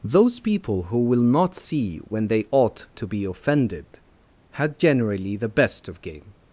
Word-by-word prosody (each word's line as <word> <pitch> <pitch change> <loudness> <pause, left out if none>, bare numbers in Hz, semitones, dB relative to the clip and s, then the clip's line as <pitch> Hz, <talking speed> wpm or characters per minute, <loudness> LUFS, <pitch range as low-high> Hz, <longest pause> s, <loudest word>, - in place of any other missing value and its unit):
Those 240 +7 +4
people 200 - -2
who 120 +7 -1
will 120 0 +3
not 165 +10 +3
see 110 - -3
when 110 0 -4
they 110 -1 +1
ought 130 -5 +2
to 115 - -7
be 100 0 -5
offended 100 +2 -2 0.5
had 150 +1 -3
generally 105 - +1
the 115 +2 -4
best 110 - +1
of - - -13
game. 80 +7 -15
120 Hz, 165 wpm, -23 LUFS, 100-145 Hz, 0.5 s, Those